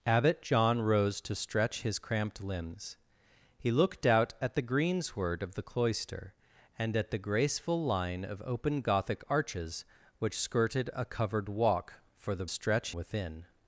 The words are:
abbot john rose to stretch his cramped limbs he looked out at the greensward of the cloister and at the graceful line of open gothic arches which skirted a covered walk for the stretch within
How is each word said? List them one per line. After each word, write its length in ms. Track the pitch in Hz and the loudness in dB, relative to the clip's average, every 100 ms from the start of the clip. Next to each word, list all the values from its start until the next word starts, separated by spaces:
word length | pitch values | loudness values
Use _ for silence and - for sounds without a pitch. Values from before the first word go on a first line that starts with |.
abbot 360 | - 117 135 175 | 4 4 4 2
john 400 | - 123 113 117 | 0 4 4 4
rose 400 | 110 107 101 101 | 4 4 4 0
to 140 | - | -6
stretch 480 | 104 - 107 113 - | -6 -2 0 0 0
his 160 | 117 101 | -4 -4
cramped 420 | - 110 104 - | -2 -2 -2 -6
limbs 560 | 98 92 82 90 - - _ _ _ _ _ _ | -6 -4 -6 -10 -14 -16 _ _ _ _ _ _
he 120 | 120 | 0
looked 340 | 120 185 - | 2 2 4
out 280 | 131 113 117 - | 6 6 4 -2
at 140 | 127 | -4
the 80 | - | -2
greensward 800 | 120 131 170 185 - - 90 87 | -2 0 2 0 -4 -2 -2 -2
of 100 | 92 | -6
the 80 | 101 | -8
cloister 720 | - 123 120 107 - 92 95 _ _ _ _ - | -8 -2 0 0 -6 -10 -12 _ _ _ _ -6
and 180 | 113 | -2
at 160 | 110 - | 0 -2
the 80 | 107 | -4
graceful 640 | 104 104 147 - - 170 | 0 2 2 -2 -2 -2
line 420 | 151 95 90 90 | 0 0 0 -4
of 160 | 98 98 | -6 -8
open 380 | 127 120 151 147 | -6 -2 0 0
gothic 420 | 117 98 - 104 - | 2 2 2 -6 0
arches 560 | 143 151 92 82 - - _ _ _ | -2 0 -6 -6 -10 -14 _ _ _
which 220 | 110 - | -4 -2
skirted 500 | - 120 113 135 127 | -2 2 2 0 -4
a 100 | - | -6
covered 420 | 123 - 107 107 101 | -8 -4 -2 -2 -4
walk 460 | 104 113 90 - - _ _ | 2 2 2 -2 -20 _ _
for 160 | - | -6
the 120 | 92 90 | -4 -4
stretch 480 | - - 107 - | -4 0 0 0
within 500 | 87 85 107 87 80 85 _ | -8 -6 -4 -4 -8 -16 _